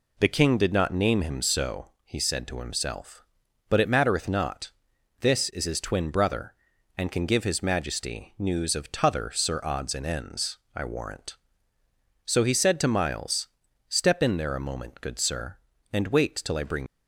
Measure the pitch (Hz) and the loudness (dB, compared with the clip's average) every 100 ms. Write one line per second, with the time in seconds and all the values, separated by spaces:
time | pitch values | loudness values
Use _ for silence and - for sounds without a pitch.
0 | _ _ 101 - 147 120 98 98 90 90 | _ _ 2 4 4 6 4 4 2 2
1 | 104 113 78 67 - - 65 50 - _ | 2 2 0 -2 0 0 -2 -4 -12 _
2 | _ 85 - 67 62 64 60 - 67 50 | _ -4 -4 -4 -6 -10 -6 -4 -4 -6
3 | - - _ _ _ _ _ 107 104 127 | -14 -20 _ _ _ _ _ 2 4 4
4 | 139 92 - 98 73 - - _ _ _ | 4 2 0 0 -2 -4 -16 _ _ _
5 | _ _ 123 131 - 90 85 80 - 98 | _ _ 2 2 0 -4 -4 -4 0 0
6 | 82 95 98 - - _ _ _ _ - | 2 2 2 0 -8 _ _ _ _ -6
7 | 90 90 87 117 107 82 95 90 69 - | -2 -2 2 2 2 -2 0 0 -2 -6
8 | 64 58 - - 98 87 82 78 - - | -6 -10 -12 -4 0 0 0 -2 -4 0
9 | 156 65 57 - - 80 80 69 67 67 | 2 2 -4 -4 -2 -2 -2 -4 -4 -4
10 | 67 - 50 - - - _ - 64 58 | -4 -4 -6 -6 -6 -8 _ -8 -6 -6
11 | 53 - - - _ _ _ _ _ _ | -8 -10 -16 -18 _ _ _ _ _ _
12 | _ _ - 123 120 127 190 170 135 107 | _ _ 0 2 4 4 4 4 2 2
13 | 80 57 - - - _ _ _ _ - | 0 -2 -4 -4 -4 _ _ _ _ 2
14 | 185 175 131 87 76 67 69 65 60 - | 2 4 2 2 0 -2 -4 -6 -8 -8
15 | 67 60 - 64 62 - _ _ _ 104 | -10 -4 -4 -2 -8 -14 _ _ _ -2
16 | 98 143 147 - - 78 71 76 65 _ | 2 2 2 -2 -4 -2 -2 -4 -6 _